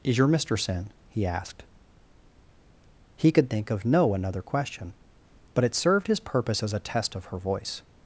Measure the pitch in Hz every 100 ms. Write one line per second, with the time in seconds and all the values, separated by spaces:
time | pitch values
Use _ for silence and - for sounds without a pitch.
0 | - 120 135 160 - 110 - 90 101 -
1 | - 110 92 87 - - - - - -
2 | - - - - - - - - - -
3 | - - 156 156 131 110 107 107 110 160
4 | 139 95 95 92 - 143 139 - 87 -
5 | - - _ - - - 120 - 170 196
6 | 208 214 - 131 117 107 107 104 - 117
7 | - 95 - 92 95 98 - - - -